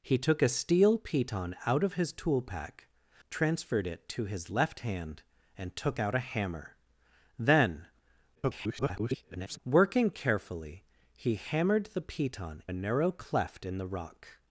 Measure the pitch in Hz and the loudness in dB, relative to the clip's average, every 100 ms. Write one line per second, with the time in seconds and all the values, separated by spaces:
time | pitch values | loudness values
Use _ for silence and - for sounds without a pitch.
0 | - 127 160 151 123 - - 175 202 220 | 2 2 4 4 4 2 2 6 6 6
1 | - 147 123 101 90 90 - 139 190 175 | 0 0 0 -2 -4 -4 0 2 2 0
2 | 170 - 170 135 120 90 73 - _ _ | -4 -2 0 0 0 -8 -8 -14 _ _
3 | _ _ _ - 156 165 - 110 87 82 | _ _ _ 0 0 0 0 -2 -2 -6
4 | - - 101 98 82 104 156 - 120 92 | -8 -6 -4 -4 -4 0 0 -2 -6 -4
5 | 80 76 _ _ _ - 92 - 147 127 | -6 -10 _ _ _ -10 -10 -4 -4 0
6 | 104 123 123 113 98 80 - _ _ _ | 0 -2 -2 -4 -2 -4 -12 _ _ _
7 | _ _ _ - 117 156 110 80 - _ | _ _ _ -2 4 6 4 0 -14 _
8 | _ _ _ _ - - 104 - 127 90 | _ _ _ _ -4 -2 -6 -2 -2 0
9 | 113 - _ 92 95 - 123 151 190 254 | -2 -4 _ -10 -8 -8 2 4 6 4
10 | 220 - 135 104 - 85 78 78 _ _ | 2 0 0 0 -2 -10 -10 -14 _ _
11 | _ _ 127 107 - 156 180 214 202 180 | _ _ -2 -2 -2 0 2 2 0 -8
12 | - - 135 117 85 78 - 92 101 127 | -8 -4 -4 -4 -10 -10 -8 -4 0 2
13 | 175 180 - 131 85 - 92 95 92 95 | 0 -2 -2 0 0 -6 -6 -6 -4 -6
14 | 82 - - - _ | -8 -14 -20 -20 _